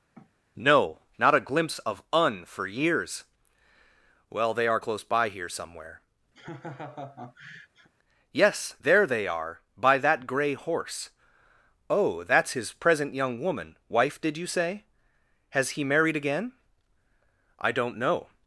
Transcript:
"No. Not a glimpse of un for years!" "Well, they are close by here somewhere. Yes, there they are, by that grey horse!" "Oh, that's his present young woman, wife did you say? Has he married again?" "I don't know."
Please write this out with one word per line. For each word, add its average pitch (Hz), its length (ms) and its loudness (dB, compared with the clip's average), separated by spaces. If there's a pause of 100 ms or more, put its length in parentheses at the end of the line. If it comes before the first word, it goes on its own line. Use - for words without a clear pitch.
(560)
"No. 110 440 4 (180)
Not 131 160 6
a 139 60 4
glimpse 151 400 -2
of 104 220 -6 (120)
un 127 320 2
for 95 200 -8
years!" 120 580 -2 (1040)
"Well, 113 240 -2
they 117 120 0
are 113 140 2
close 107 240 -4
by 117 260 0
here 92 200 -8
somewhere. 82 540 -14 (2250)
Yes, - 460 0
there 190 280 4
they 113 200 -2
are, 82 360 -6 (160)
by 131 220 4
that 139 260 0
grey 139 280 -2
horse!" - 580 -8 (760)
"Oh, 131 340 0
that's 139 280 4
his 113 220 -6
present 147 400 2
young 131 260 -2
woman, 113 380 -6 (100)
wife 120 320 2
did 156 160 -2
you 170 120 -6
say? 180 360 -2 (680)
Has 135 200 2
he 147 140 -4
married 156 320 4
again?" 147 340 -2 (1080)
"I 113 100 0
don't 120 280 -2
know." 139 300 -2 (200)